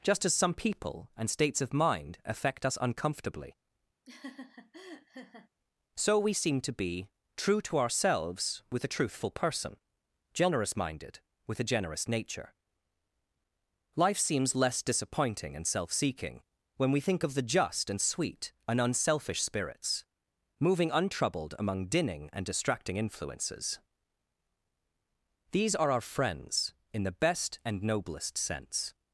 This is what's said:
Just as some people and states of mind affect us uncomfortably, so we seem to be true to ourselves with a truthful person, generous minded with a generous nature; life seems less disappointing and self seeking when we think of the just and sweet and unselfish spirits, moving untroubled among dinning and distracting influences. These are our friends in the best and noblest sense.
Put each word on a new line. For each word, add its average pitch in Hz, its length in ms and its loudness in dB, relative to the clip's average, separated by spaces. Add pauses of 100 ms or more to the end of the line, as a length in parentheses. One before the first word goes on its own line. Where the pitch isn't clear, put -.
Just 196 240 2
as 175 80 4
some 175 200 2
people - 600 -4
and 110 140 -2
states - 320 2
of 131 120 -2
mind 110 520 2
affect - 400 -2
us 131 160 0
uncomfortably, 123 720 -2 (2500)
so 214 220 4
we 208 140 2
seem 143 280 2
to 135 120 -6
be 90 360 -4 (280)
true 208 260 4
to 160 160 0
ourselves 117 920 0
with 123 120 -2
a 135 100 -4
truthful - 380 -2
person, - 460 -2 (560)
generous 160 440 2
minded 80 420 -6 (280)
with 113 120 -4
a 127 40 0
generous 101 440 0
nature; - 460 -4 (1400)
life 190 240 4
seems 135 360 4
less 127 280 2
disappointing 117 720 -2
and 82 100 -8
self 87 260 -2
seeking 80 520 -2 (340)
when 135 140 4
we 139 100 4
think - 220 2
of 147 100 -2
the 127 160 0
just 139 400 2
and 101 100 -2
sweet - 540 -2 (140)
and 117 120 2
unselfish 123 600 0
spirits, - 640 -4 (540)
moving 170 320 4
untroubled 110 680 0
among 95 300 0
dinning 90 440 0
and 95 140 -6
distracting 98 520 -2
influences. - 840 -6 (1700)
These 202 240 4
are 151 160 4
our 123 100 4
friends - 720 -2 (180)
in 107 100 0
the 92 140 -2
best - 480 2
and 104 160 -2
noblest 104 560 -2
sense. - 580 -4 (180)